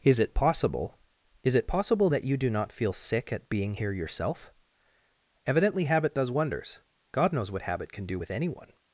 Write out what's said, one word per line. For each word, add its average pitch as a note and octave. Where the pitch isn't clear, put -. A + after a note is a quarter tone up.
Is C3
it A2
possible, -
is B2+
it B2
possible G3
that C#3+
you C3+
do C3
not G#2+
feel G2+
sick -
at -
being G2+
here G2+
yourself? F#2
Evidently F3+
habit D#3+
does C3
wonders! C3
God F3
knows G#2+
what F#2+
habit F2
can G2
do F2+
with E2+
anyone. C#3+